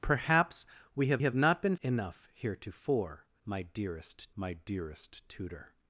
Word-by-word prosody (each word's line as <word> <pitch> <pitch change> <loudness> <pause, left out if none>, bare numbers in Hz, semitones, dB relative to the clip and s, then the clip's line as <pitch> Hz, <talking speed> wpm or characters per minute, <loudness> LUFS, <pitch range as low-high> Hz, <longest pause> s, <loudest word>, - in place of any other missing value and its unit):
Perhaps 160 +4 +4 0.3
we 140 -1 +3
have 140 -1 +3
have 135 -3 +3
not 160 +6 +6
been 195 -2 +3
enough 115 -9 -2
heretofore, - - -3 0.2
my 100 -2 -4
dearest 85 -2 -8
my 95 -2 -5
dearest 80 -2 -9
tutor. 90 -3 -11
105 Hz, 130 wpm, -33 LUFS, 90-145 Hz, 0.3 s, not